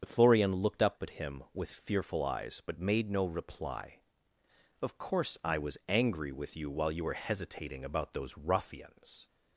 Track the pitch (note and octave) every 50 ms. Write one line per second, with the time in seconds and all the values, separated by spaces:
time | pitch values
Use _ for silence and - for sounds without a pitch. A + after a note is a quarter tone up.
0 | A#2+ - - A#2 A#2 B2 A#2 A2 G2+ G2 F#2+ F#2 G2 G#2 - - A2 G2+ - _
1 | - - - - D#2 C#2+ C#2 C2+ - - _ F#2+ F2+ - - - - - G#2 G2
2 | F2+ - - D#2+ C#2+ C#2 B1+ G#1+ G#1+ A1+ - - _ - D#2+ D2 F2+ G2 G#2+ A#2
3 | A2 G#2 G2 G2 F#2+ F2+ E2 E2+ - - - - D#2+ C#2+ B1+ G#1+ G1+ - - _
4 | _ _ _ _ _ _ _ _ _ _ _ _ _ _ _ _ - B2+ - _
5 | - - F#3+ F#3 C#3 - - - - E2 D#2+ D#2 D2 D2 C#2+ - _ - F#2+ A2+
6 | B2+ A#2+ F2+ D#2 D2+ C#2+ C2+ C2+ C#2+ - - D2+ D2+ C#2+ C#2+ D#2 D#2 D#2+ D#2 E2
7 | E2 D2+ C2+ - - - A2 F#2+ F2+ - - - D#2+ C#2+ C2+ C2 C2 C#2 D2+ D#2+
8 | D2 - - C#2+ C2+ C2 - - D2 E2+ F#2 F#2+ - - - C2 - - - -
9 | - - - - - _ _ _ _ _ _